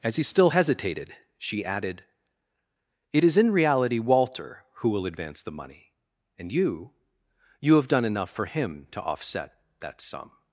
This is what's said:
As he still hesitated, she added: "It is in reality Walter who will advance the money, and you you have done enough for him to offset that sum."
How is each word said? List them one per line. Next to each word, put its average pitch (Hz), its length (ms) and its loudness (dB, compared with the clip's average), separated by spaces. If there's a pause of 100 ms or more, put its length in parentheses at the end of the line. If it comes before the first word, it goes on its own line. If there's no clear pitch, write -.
As 117 120 -2
he 160 80 0
still 180 280 4
hesitated, 143 640 0 (240)
she 104 280 -8
added: 95 400 -6 (1040)
"It 151 140 4
is 165 120 4
in 226 140 6
reality 135 480 2
Walter 127 640 0 (120)
who 113 160 0
will 101 140 -2
advance 82 380 -8
the 76 160 -12
money, 67 320 -18 (460)
and 90 160 -10
you 117 380 -4 (680)
you 151 160 6
have 139 140 4
done 127 160 2
enough 104 260 -4
for 104 140 -4
him 87 460 -6
to - 120 -10
offset - 560 -6 (220)
that 73 200 -14
sum." - 300 -12 (220)